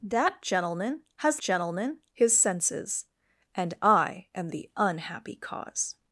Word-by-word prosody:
That 250 - 0
gentleman 190 - -2 0.2
has 305 0 +1
gentleman 190 - -2 0.2
his 230 -1 +6
senses, 180 -5 +2 0.5
and 180 -2 -3
I 200 -2 +4
am 180 -3 -7
the 155 -1 -10
unhappy 175 -6 -3
cause. - - -5
195 Hz, 120 wpm, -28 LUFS, 175-235 Hz, 0.5 s, his